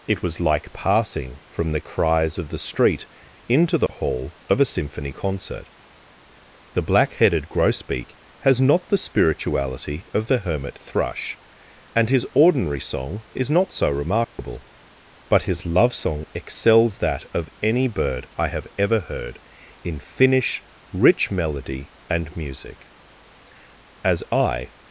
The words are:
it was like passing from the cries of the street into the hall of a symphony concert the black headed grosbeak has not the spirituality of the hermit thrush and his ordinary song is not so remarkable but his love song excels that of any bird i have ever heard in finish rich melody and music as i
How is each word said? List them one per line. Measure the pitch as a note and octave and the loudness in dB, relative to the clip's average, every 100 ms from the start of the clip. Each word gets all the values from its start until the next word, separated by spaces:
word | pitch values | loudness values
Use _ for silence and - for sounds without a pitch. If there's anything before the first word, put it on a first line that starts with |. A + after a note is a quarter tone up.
| - | -2
it | G2+ | -2
was | F#2 D#2+ | -2 0
like | E2+ D2+ - | 0 0 -2
passing | - F#2+ G#2 A2+ D#2+ B1+ C#2 | -6 0 0 0 -6 -8 -12
from | - - D#2+ | -10 -4 -2
the | D#2 | -2
cries | - - E2 D#2+ D#2+ - | -4 -2 2 2 2 -2
of | D2+ | -6
the | D#2 | -6
street | - - A#2+ D2 - - - - - | -4 2 2 2 -8 -20 -20 -20 0
into | C3 E3+ D#3+ | 2 2 2
the | G2+ - | 0 -2
hall | D2 B1+ C2+ - - | -4 -2 -6 -12 -2
of | G#2+ | 2
a | |
symphony | C3+ - D2 - C#2 | 2 0 -4 -6 -8
concert | - G2 G2 - G1+ - - - - - - - - - - - | -4 -4 -4 -6 -8 -10 -20 -20 -20 -20 -20 -20 -20 -20 -20 -6
the | - | -4
black | D#2+ G2 C#3 | 2 2 2
headed | - A2 E2 D2+ | 2 2 2 -2
grosbeak | E2+ F2 - - C2 - - - - | 2 2 0 -4 -6 -6 -18 -20 -2
has | C#3 B2 | 0 4
not | C3 F3 - | 4 2 2
the | G3+ | -2
spirituality | - - E2 D2+ - C#2+ C2+ B1+ - D2+ - | 0 2 2 2 -2 -2 -2 -6 -6 -8 -4
of | G#2+ A2 | -4 0
the | B2 | -2
hermit | F2+ D2+ C2+ - | -2 -4 -6 -10
thrush | - G2+ C2+ - - - - - - - - | -6 -2 -2 -4 -10 -12 -18 -20 -20 -20 -4
and | A#2 A#2 | -2 2
his | C3 - | 2 2
ordinary | B2+ E3+ D3 E2 C#2+ | 4 4 4 -2 -2
song | - C#2+ C2+ G2+ - | -4 -4 -6 -8 -10
is | - B2 | -6 0
not | D#3 F#3+ | 0 0
so | - D#2 | 0 0
remarkable | C#2+ D2+ G#2+ A#2 - C2+ A1+ - - - - - - - | 0 0 -2 -2 -8 -10 -12 -14 -20 -20 -20 -20 -20 0
but | G2+ | 0
his | - E2+ | 2 -2
love | F2 E2+ B2 | 0 2 2
song | - F2+ D2+ D2+ | 2 -2 -2 -6
excels | - - - A2+ A2+ A2+ F#2+ | -10 -2 2 6 6 4 0
that | E2 C#2 - | -2 -2 -4
of | F2 E2 - | -6 -6 -4
any | G#2+ A#2+ C3 | -2 0 0
bird | G2 C#2+ B1+ - - | 0 -2 -2 -8 -4
i | D#2+ | -4
have | D#2+ - - | -4 -8 -4
ever | G2+ A2 | 0 0
heard | F2 C#2 A#1+ - - - - - | -2 -8 -8 -12 -20 -20 -20 -10
in | F2+ D#2 | -8 -8
finish | - - C3 C3 - - - - - | -10 2 4 4 0 -6 -10 -20 -10
rich | F#2+ B2 F#3 - | 4 4 4 -2
melody | F#2+ E2 C#2+ C2+ C2+ C#2+ - - | 0 0 -2 -6 -8 -10 -20 -4
and | E2+ D#2+ | -4 -2
music | E2 D2+ C2 - - - - - - - - - - - - - - | -6 -6 -6 -10 -12 -20 -20 -20 -20 -20 -20 -20 -20 -20 -20 -20 -4
as | - - - | 0 0 0
i | B2+ A#2 A#1+ C2 - - | 0 0 -2 -8 -16 -20